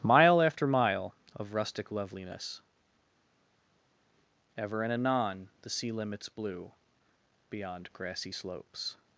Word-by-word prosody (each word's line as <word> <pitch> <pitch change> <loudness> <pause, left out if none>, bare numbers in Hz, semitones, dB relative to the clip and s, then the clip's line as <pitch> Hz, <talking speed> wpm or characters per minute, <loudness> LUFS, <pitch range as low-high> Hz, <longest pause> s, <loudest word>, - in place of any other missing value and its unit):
Mile 170 +1 +10
after 160 -2 +4
mile 130 -3 +3 0.2
of 105 0 -9
rustic 110 -1 -3
loveliness, 95 -4 -7 2.0
ever 110 0 -3
and 115 - -1
anon 120 -6 +1
the - - -15
sea 120 -2 -2
limits 105 -2 -6
blue 100 -5 -8 0.8
beyond 90 -4 -9
grassy 95 0 -7
slopes. 95 - -7
105 Hz, 105 wpm, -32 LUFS, 95-120 Hz, 2.0 s, Mile